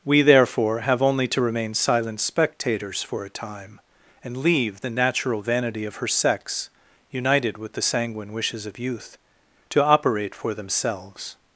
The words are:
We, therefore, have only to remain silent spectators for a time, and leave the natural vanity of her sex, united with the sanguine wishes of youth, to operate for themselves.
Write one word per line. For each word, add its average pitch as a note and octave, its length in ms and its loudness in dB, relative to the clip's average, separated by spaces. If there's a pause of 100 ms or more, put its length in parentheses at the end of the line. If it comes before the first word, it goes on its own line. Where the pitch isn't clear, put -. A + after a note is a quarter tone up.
We, D3 200 4
therefore, B2 560 6
have B2 220 0
only C3+ 260 2
to C3 140 0
remain A2+ 360 -2
silent A2+ 460 0
spectators G#2 840 -2
for G#2 220 -6
a G2 40 -14
time, G#2 520 -12 (420)
and B2 140 -8
leave C3 460 0
the B2 100 -6
natural B2 500 0
vanity A2+ 440 -2
of G#2+ 120 -8
her A#2+ 100 -4
sex, - 640 0 (420)
united B2+ 460 0
with G#2+ 160 -10
the - 80 -6
sanguine A2 520 -2
wishes A2 340 -6
of G2+ 120 -10
youth, A#2+ 380 -6 (540)
to C#3+ 120 4
operate C3 520 0
for A2+ 180 -6
themselves. G2 840 -6 (180)